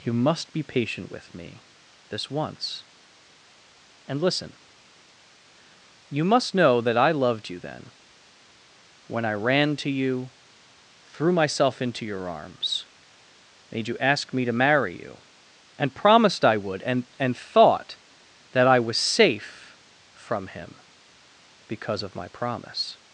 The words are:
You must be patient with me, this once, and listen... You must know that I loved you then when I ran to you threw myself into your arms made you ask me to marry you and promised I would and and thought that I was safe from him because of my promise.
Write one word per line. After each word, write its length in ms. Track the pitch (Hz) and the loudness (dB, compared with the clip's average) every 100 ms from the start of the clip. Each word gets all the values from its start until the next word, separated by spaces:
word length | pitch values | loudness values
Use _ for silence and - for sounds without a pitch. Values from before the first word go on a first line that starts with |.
You 100 | 123 | -2
must 420 | 117 131 165 - | 0 0 0 -6
be 100 | 160 | -8
patient 480 | 147 131 110 - 92 | -4 -4 -4 -8 -12
with 240 | - - | -16 -16
me, 280 | 87 87 113 _ _ - - - | -18 -18 -20 _ _ -20 -20 -12
this 200 | 107 - | -12 -8
once, 560 | 139 139 - - - - - - - _ _ _ - _ - - - - | -6 -6 -8 -12 -12 -16 -20 -20 -20 _ _ _ -20 _ -20 -20 -20 -8
and 140 | 139 | -2
listen... 320 | 180 - - - - _ _ _ _ _ _ _ _ - - - - - _ | -2 -2 -10 -18 -20 _ _ _ _ _ _ _ _ -20 -20 -20 -20 -20 _
You 140 | 143 | -2
must 300 | 175 247 - | 2 2 2
know 260 | 190 156 120 | 4 6 6
that 160 | 117 117 | 2 4
I 140 | 143 | 4
loved 400 | 151 127 110 - | 4 0 0 -8
you 80 | 90 | -12
then 320 | 73 64 - _ - _ - _ - _ - - _ - | -12 -16 -20 _ -20 _ -20 _ -20 _ -20 -20 _ -20
when 200 | - 117 | -8 -4
I 80 | 113 | -4
ran 440 | 104 113 139 147 143 | -2 2 2 2 -2
to 140 | 147 | -4
you 400 | 135 131 127 127 _ _ - - - _ - - | -2 -2 -4 -8 _ _ -20 -20 -20 _ -20 -20
threw 220 | - 156 | -2 2
myself 480 | 175 151 - 139 - | 2 2 2 0 0
into 240 | 123 113 | -6 -6
your 240 | 110 98 90 | -8 -8 -8
arms 560 | 78 85 87 - - - _ - - - - - - _ | -10 -14 -8 -6 -6 -8 _ -20 -20 -20 -20 -20 -20 _
made 160 | 113 110 | -8 -6
you 80 | - | -2
ask 320 | 131 143 - | 0 0 -2
me 140 | 131 | -4
to 80 | 120 | -2
marry 460 | 117 135 151 104 - | 2 4 4 0 -8
you 200 | - - - _ _ _ _ - | -16 -20 -20 _ _ _ _ -4
and 160 | 143 | -4
promised 500 | - 202 226 214 - | 2 6 6 4 4
I 140 | 127 110 | 2 2
would 240 | 98 95 | -2 -6
and 200 | - 127 123 - | -2 -4 -4 -4
and 160 | 131 | -4
thought 640 | 120 - 220 196 98 - - - - - - - | -4 0 6 6 6 -4 -20 -20 -20 -20 -20 -4
that 140 | 127 127 | 2 6
I 120 | 127 | 4
was 200 | 117 110 | 2 -2
safe 800 | - - 202 104 - - - - - - - | -2 4 2 2 -10 -20 -20 -20 -20 -20 -20
from 360 | - - 107 95 | -20 -8 -8 -6
him 260 | 92 87 - - _ _ _ - - - - - | -14 -16 -20 -20 _ _ _ -20 -20 -20 -20 -12
because 360 | 107 - 104 | -10 -6 -6
of 120 | 98 | -8
my 120 | 95 92 | -12 -14
promise. 720 | - 120 120 - - - - _ | -8 -6 -6 -10 -10 -10 -12 _